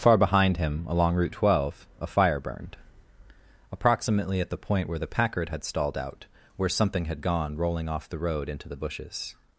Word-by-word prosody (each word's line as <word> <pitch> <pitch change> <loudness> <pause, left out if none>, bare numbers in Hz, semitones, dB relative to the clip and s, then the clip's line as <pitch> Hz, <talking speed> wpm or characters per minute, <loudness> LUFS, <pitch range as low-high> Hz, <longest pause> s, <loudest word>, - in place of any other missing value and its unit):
Far 115 -2 +9
behind 95 -3 +5
him 80 0 -2
along 85 0 +3
Route 90 -1 +1
Twelve, 80 -10 +2
a - - -5
fire - - +4
burned. - - -10 1.0
Approximately 105 -5 +2
at 90 - -4
the - - -4
point 95 -5 -1
where 85 - -3
the 80 - -4
Packard 90 -6 0
had 80 -3 -7
stalled 75 +1 -2
out, - - -7 0.3
where 95 -1 +1
something 95 -3 +1
had 80 0 -6
gone 80 -4 -1
rolling 85 0 -1
off 80 -1 -5
the 85 - -6
road 75 -3 -3
into 70 -1 -8
the - - -10
bushes... - - -7
85 Hz, 190 wpm, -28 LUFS, 80-95 Hz, 1.0 s, Far